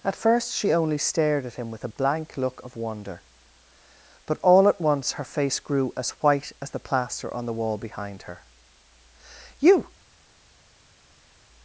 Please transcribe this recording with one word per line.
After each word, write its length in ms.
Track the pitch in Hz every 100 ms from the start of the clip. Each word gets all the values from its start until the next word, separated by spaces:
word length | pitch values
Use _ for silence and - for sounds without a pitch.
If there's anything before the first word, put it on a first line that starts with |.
At 120 | 202
first 380 | - 226 240 -
she 200 | - 196
only 240 | 165 160 151
stared 480 | - - 151 147
at 100 | 127
him 140 | - 117
with 120 | 113
a 40 | 120
blank 500 | - 135 160 156 -
look 240 | 131 -
of 140 | 123 117
wonder, 460 | 113 107 101 87 - _ _ _ _ _ _ - - - -
but 120 | 156
all 280 | 180 185 196
at 120 | -
once 320 | 156 143 127
her 120 | -
face 340 | 143 - 143 -
grew 340 | - 139 131 -
as 140 | 123 -
white 320 | 147 143 - -
as 100 | -
the 80 | 131
plaster 540 | - 131 123 - -
on 120 | 123
the 80 | 120
wall 240 | 113 113 107
behind 460 | 110 - 101 98
her. 220 | - 87 - _ _ _ _ _ _ _ - - - -
"You!" 300 | 302 370 - _ _ _ _ _ _ _ _ _ _ _ _ _ _ _ _ -